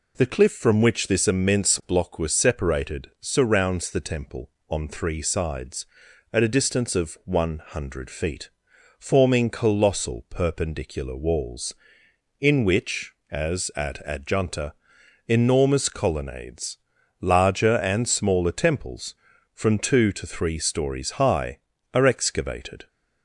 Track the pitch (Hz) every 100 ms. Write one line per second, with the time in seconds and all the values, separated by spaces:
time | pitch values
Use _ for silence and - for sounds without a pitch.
0 | _ - 127 - 202 - 120 107 117 -
1 | - 95 - 92 95 101 92 - - 87
2 | 85 - 78 - 127 - 90 73 69 71
3 | - _ - - 120 104 92 90 - 92
4 | - 80 - 64 67 _ _ 78 76 -
5 | 87 80 73 101 85 67 64 - - _
6 | - - _ 117 113 131 - 127 120 92
7 | 82 - - 90 82 80 - 80 69 65
8 | 65 - 87 65 - _ _ _ _ _
9 | - 139 131 123 117 - 113 104 104 90
10 | - 60 - - 87 - 80 73 - -
11 | 64 65 80 80 60 60 - - _ _
12 | _ _ _ _ 143 143 101 95 - -
13 | - _ _ 73 78 90 - - 73 71
14 | 73 73 67 98 90 - 73 - _ _
15 | _ _ - 117 120 131 135 139 - -
16 | 101 76 69 64 62 - - - _ _
17 | _ _ 92 90 95 95 110 117 95 104
18 | 120 - 101 92 87 - 170 147 62 62
19 | - - _ _ _ - 110 107 - 131
20 | 110 - - - 85 80 - - 71 65
21 | - - 135 82 62 65 _ _ _ 127
22 | 131 - - - 67 60 - - - _
23 | _ _